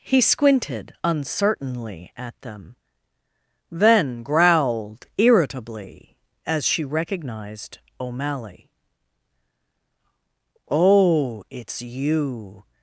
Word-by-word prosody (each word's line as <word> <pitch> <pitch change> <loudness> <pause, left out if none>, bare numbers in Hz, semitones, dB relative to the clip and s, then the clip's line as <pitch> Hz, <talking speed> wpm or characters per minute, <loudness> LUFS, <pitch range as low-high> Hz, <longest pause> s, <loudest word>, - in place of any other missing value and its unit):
He 265 - +3
squinted 245 - +2
uncertainly 135 - -3
at 120 -1 -11
them, 105 -6 -14 0.9
then 170 - +3
growled 135 -8 +1
irritably 130 - 0 0.3
as 155 -2 -2
she 160 - +1
recognized 135 - -7 0.2
O'Malley: 125 -4 -7 2.0
"Oh, 160 - +3
it's 125 -2 -9
you. 130 -4 -4
135 Hz, 70 wpm, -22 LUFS, 115-170 Hz, 2.0 s, He